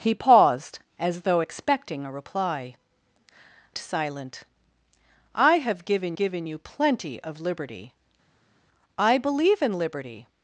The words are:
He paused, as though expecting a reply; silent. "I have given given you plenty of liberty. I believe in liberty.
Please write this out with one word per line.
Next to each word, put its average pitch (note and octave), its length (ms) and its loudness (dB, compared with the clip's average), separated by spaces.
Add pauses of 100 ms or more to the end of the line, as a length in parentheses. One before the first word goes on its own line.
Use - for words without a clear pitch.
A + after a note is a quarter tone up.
He A3 140 0
paused, E3+ 640 6 (180)
as F3 240 -4
though F3+ 200 2
expecting D#3 640 -4
a C#3 60 -12
reply; C#3 680 -6 (1000)
silent. C#3+ 640 -6 (880)
"I D4+ 260 4
have A3 260 -4
given F#3 320 -2
given F3+ 320 -4
you D#3 120 -8
plenty A3+ 640 -2
of D#3 200 -10
liberty. C3 500 -8 (1040)
I A3+ 220 4
believe C#4+ 420 2
in A3 160 0
liberty. C3+ 500 -6 (160)